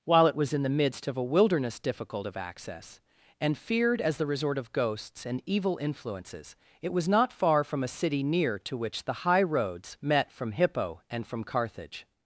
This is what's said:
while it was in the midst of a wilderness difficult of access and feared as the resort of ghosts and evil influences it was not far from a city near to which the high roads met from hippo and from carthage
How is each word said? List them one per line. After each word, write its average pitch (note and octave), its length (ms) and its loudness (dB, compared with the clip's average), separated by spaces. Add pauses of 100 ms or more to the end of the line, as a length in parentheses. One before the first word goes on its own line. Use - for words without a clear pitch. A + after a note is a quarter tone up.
while E3 220 8
it C#3+ 80 2
was D3 180 0
in C#3+ 100 0
the C3+ 60 0
midst C#3 380 0
of B2+ 100 -4
a C3 60 -2
wilderness D3 560 2
difficult A2 460 -6
of G2 100 -8
access F2+ 640 -12 (380)
and D3+ 180 0
feared A#3 440 0
as D#3+ 160 0
the D#3 80 0
resort C#3+ 320 -2
of B2+ 140 -6
ghosts A2+ 540 -2
and B2 200 -4
evil F#3+ 360 0
influences G2+ 760 -6 (260)
it F3+ 120 -4
was F3 140 2
not G#3+ 260 4
far D#3 300 4
from C#3 200 -2
a B2+ 40 -2
city C#3+ 360 -2
near C#3+ 360 0
to - 180 -8
which A2+ 280 -6
the C3 80 -4
high F3+ 300 2
roads A2+ 580 -2
met C#3+ 300 2
from A#2 220 -6
hippo G#2 560 0
and A#2 160 -6
from A2+ 180 -6
carthage A2 640 -6 (200)